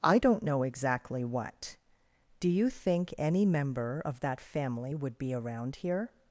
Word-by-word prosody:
I 210 - +9
don't 240 -4 +5
know 140 -3 +2
exactly 130 -1 -1
what. 120 -1 -5 0.6
Do 180 - +3
you 205 +8 +4
think 180 -8 0
any 165 +7 +3
member 140 -4 +1
of 135 -4 -5
that 130 -3 -1
family 130 -2 -4
would 135 -6 -5
be 130 -1 -4
around 120 +2 -5
here?" 185 +6 -2
140 Hz, 160 wpm, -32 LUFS, 125-180 Hz, 0.6 s, I